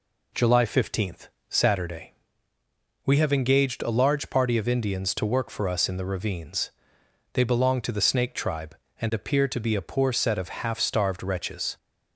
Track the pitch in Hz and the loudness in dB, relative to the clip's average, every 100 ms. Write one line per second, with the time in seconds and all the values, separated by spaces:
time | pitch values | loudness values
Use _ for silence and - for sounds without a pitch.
0 | _ _ _ - 120 123 120 139 110 - | _ _ _ 0 4 6 4 0 0 -2
1 | 95 - - _ _ - 117 98 87 82 | -4 -6 -20 _ _ 0 2 2 -2 -8
2 | - _ _ _ _ _ _ _ _ _ | -12 _ _ _ _ _ _ _ _ _
3 | - 143 151 139 123 139 135 - 131 113 | 0 2 4 2 4 4 4 0 0 2
4 | 135 147 - 135 123 117 107 123 110 95 | 2 2 0 0 2 2 2 0 0 -2
5 | 95 - 104 127 127 - 98 90 - 92 | -4 -2 0 0 -2 -4 -2 0 -2 -2
6 | 92 95 104 90 76 - - _ _ _ | -4 -2 -2 -4 -6 -6 -8 _ _ _
7 | _ _ _ - 123 120 127 131 - 104 | _ _ _ 0 2 2 2 0 -2 -2
8 | - 127 123 - 98 80 78 - _ _ | 0 0 -2 -2 -4 -4 -8 -14 _ _
9 | 113 107 - 139 139 120 110 107 - - | -2 -2 0 0 0 -2 0 -2 -2 0
10 | 135 120 123 98 90 - 117 113 - 117 | 0 0 -2 -2 -4 -4 -4 -2 -2 0
11 | 98 92 92 92 - 82 - - _ _ | 0 -2 -4 -4 -4 -6 -8 -8 _ _
12 | _ | _